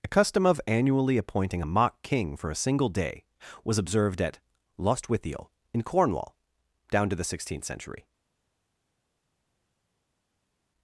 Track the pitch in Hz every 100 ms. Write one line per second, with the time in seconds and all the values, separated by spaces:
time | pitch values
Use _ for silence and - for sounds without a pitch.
0 | - 196 208 196 185 165 - 113 135 135
1 | 131 127 - 104 95 87 78 95 120 _
2 | - 135 85 69 78 76 131 139 127 90
3 | 82 - _ _ - - - 110 85 107
4 | 104 90 82 - _ _ _ - 95 123
5 | - 110 82 - - _ _ 117 113 180
6 | 160 73 - _ _ _ _ _ _ 101
7 | 101 90 87 90 - 69 - 62 - -
8 | _ _ _ _ _ _ _ _ _ _
9 | _ _ _ _ _ _ _ _ _ _
10 | _ _ _ _ _ _ _ _